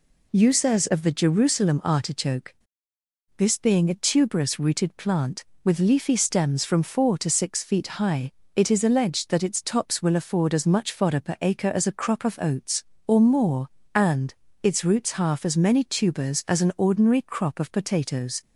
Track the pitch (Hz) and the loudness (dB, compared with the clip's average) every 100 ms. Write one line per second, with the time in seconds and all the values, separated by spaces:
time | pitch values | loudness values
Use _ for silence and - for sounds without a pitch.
0 | _ _ _ 196 226 269 262 220 - 175 | _ _ _ 4 4 4 2 0 2 0
1 | 165 151 165 175 277 - 190 147 175 147 | 0 0 2 4 2 2 2 2 0 -2
2 | 131 151 143 127 - _ _ _ _ _ | -2 -6 -4 -4 -8 _ _ _ _ _
3 | _ _ _ _ 202 - 233 190 170 180 | _ _ _ _ -2 0 2 2 2 0
4 | - 285 269 175 139 - 151 151 175 - | 0 2 2 0 -2 0 -2 0 -4 -4
5 | 196 180 131 - - - 190 175 190 277 | -4 -2 -2 -6 -16 -4 -2 2 2 2
6 | - 233 - 190 147 139 - 170 160 - | 0 -2 0 0 0 -2 0 0 0 0
7 | 262 175 175 - 175 - - 190 - - | 0 0 -2 -2 -2 -6 -4 -4 -4 -4
8 | 208 143 131 _ - - 196 214 220 254 | -2 -2 -4 _ -6 -2 2 2 2 2
9 | 226 151 - 175 185 - - 240 - - | 0 -4 -2 -2 -2 -6 -4 -4 -4 -4
10 | 170 170 - 185 160 160 170 196 - - | 0 0 -2 -2 0 0 2 0 -2 -2
11 | 185 147 - - 180 190 196 185 190 - | 0 0 -4 -4 -4 -2 -2 -2 -4 -4
12 | - 220 233 - 170 131 - - _ - | -4 -2 -4 -4 -4 -4 -6 -10 _ -12
13 | - 220 226 277 202 131 135 - - 208 | 2 4 6 4 0 -2 -6 -12 -4 0
14 | 196 139 131 - - _ 208 - 170 220 | 2 0 -4 -8 -20 _ -2 0 0 0
15 | - - 170 147 180 160 180 254 254 - | -2 -4 -2 -2 -2 2 4 2 0 0
16 | 196 156 135 147 - 175 180 - 190 196 | -2 0 -4 -4 -2 0 0 2 0 4
17 | 220 254 - - 165 - 151 202 190 180 | 2 2 -2 -4 -4 -4 -4 -4 -2 -4
18 | 139 131 127 - _ | -2 -4 -6 -8 _